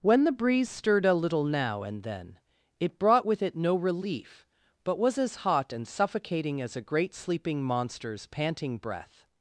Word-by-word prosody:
When 225 +8 +7
the 330 - +5
breeze 250 -1 +2
stirred 205 -2 +3
a 190 - +7
little 170 -3 +1
now 135 -9 -1
and 100 0 -8
then, 90 -5 -10 0.4
it 175 0 -2
brought 220 +3 +6
with 215 -2 +1
it 185 -3 -1
no 170 +2 +2
relief, 185 +2 -3 0.4
but 185 -1 -1
was 255 +3 +3
as 250 -4 0
hot 140 - +1
and 115 -1 -7
suffocating 160 - -2
as 120 0 -7
a 125 - -5
great 155 - -1
sleeping 165 -5 -3
monster's 120 -4 -4
panting 150 -2 -3
breath. 105 - -10
170 Hz, 180 wpm, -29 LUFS, 125-200 Hz, 0.4 s, When